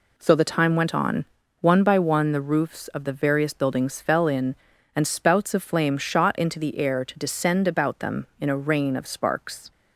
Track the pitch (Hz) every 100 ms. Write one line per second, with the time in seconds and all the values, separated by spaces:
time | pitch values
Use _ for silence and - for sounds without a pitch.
0 | _ _ - 156 156 - 165 165 165 147
1 | - 58 - _ _ _ 170 180 196 196
2 | 165 151 151 147 139 156 160 - - 147
3 | 143 135 147 147 151 - 135 131 131 -
4 | - 160 165 135 131 135 _ _ _ -
5 | 151 - 170 190 - 196 - 165 151 139
6 | - 170 185 - 165 160 151 - 139 131
7 | 131 - 143 - 175 185 185 170 139 -
8 | 107 113 - _ 147 139 143 151 139 131
9 | - - 104 67 - - - _ _